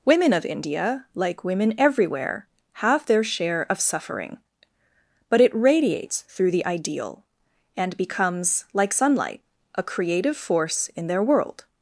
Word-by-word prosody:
Women 310 +2 +5
of 165 - -1
India, 210 - -4
like 175 -1 -3
women 205 +4 0
everywhere, 280 +2 +1 0.3
have 295 +1 +1
their 220 -4 +4
share 170 -6 -2
of 195 0 -1
suffering, - - -2 0.9
but 230 0 +6
it 250 - +7
radiates 270 +7 +2
through 185 -1 0
the 180 -1 -1
ideal, 175 -3 -5 0.5
and 185 -1 -4
becomes, 180 -1 0
like 200 0 +1
sunlight, 265 +2 +1 0.3
a - - -2
creative 185 - -2
force 160 - -1
in 170 -1 -7
their 185 +3 0
world. 285 +5 0
195 Hz, 135 wpm, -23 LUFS, 180-260 Hz, 0.9 s, it